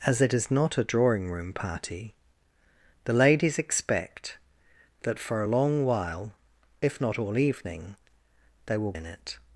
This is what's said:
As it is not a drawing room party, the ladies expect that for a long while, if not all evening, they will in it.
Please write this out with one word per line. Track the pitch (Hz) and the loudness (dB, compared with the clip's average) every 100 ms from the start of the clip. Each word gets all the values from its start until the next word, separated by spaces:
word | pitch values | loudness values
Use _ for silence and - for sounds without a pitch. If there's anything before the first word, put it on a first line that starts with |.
As | - 120 | 2 4
it | 131 | 4
is | 127 - | 2 2
not | 135 156 - | 0 2 0
a | |
drawing | 110 117 123 107 92 | 0 2 4 2 -2
room | 87 87 | -6 -8
party, | - 95 85 - 85 107 _ _ _ _ _ _ _ _ _ | -8 -6 -6 -8 -12 -14 _ _ _ _ _ _ _ _ _
the | - | 0
ladies | 120 135 151 165 147 | 6 6 6 2 0
expect | - - - 98 80 - - - _ _ _ _ _ _ | -2 -4 0 -2 -4 -14 -16 -16 _ _ _ _ _ _
that | 120 110 | -6 -6
for | - 110 | -4 -2
a | 107 | 2
long | 120 143 147 | 2 2 2
while, | 131 113 87 85 107 - _ _ _ _ | 2 0 -2 -6 -10 -14 _ _ _ _
if | 143 - | -2 0
not | 123 107 | -2 -2
all | 101 110 | -2 2
evening, | 143 131 - 82 92 98 _ _ _ _ _ _ - | 0 0 -8 -10 -12 -16 _ _ _ _ _ _ -4
they | 107 | -2
will | 107 | -2
in | 87 80 | -4 -10
it. | 98 - - - | -12 -14 -16 -18